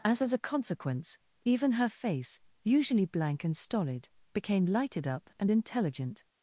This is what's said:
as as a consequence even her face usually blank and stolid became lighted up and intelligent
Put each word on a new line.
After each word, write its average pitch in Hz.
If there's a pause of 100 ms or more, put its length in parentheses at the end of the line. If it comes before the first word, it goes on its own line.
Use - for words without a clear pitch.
as 233
as 254
a 247
consequence 165 (260)
even 247
her 240
face 151 (220)
usually 247
blank 156
and 165
stolid 139 (240)
became 202
lighted 190
up 131
and 202
intelligent 208 (200)